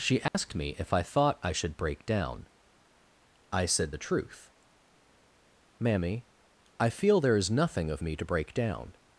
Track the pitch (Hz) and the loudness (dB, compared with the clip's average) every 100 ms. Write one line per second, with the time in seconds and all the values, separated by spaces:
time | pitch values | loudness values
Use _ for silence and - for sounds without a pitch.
0 | - 127 - - - 87 73 - 85 92 | 2 0 0 -2 -4 -4 -4 -4 0 0
1 | 85 143 147 - - - 85 76 80 71 | 2 2 2 2 -4 -2 -4 -4 -4 -4
2 | - 107 67 57 - _ _ _ _ _ | -2 -2 -2 -6 -14 _ _ _ _ _
3 | _ _ _ _ _ 92 90 - 80 - | _ _ _ _ _ -2 0 0 0 -4
4 | - 175 - - - _ _ _ _ _ | -2 -2 -2 -14 -20 _ _ _ _ _
5 | _ _ _ _ _ _ _ _ 117 101 | _ _ _ _ _ _ _ _ 0 2
6 | 87 113 - _ _ _ _ - 117 - | 0 -4 -8 _ _ _ _ -2 -2 2
7 | 202 202 139 104 92 120 170 - 78 78 | 4 4 4 2 2 0 0 0 -2 -2
8 | 82 78 - 85 76 - 113 65 60 - | -4 -4 -2 -2 -2 -2 -2 -4 -10 -18
9 | _ | _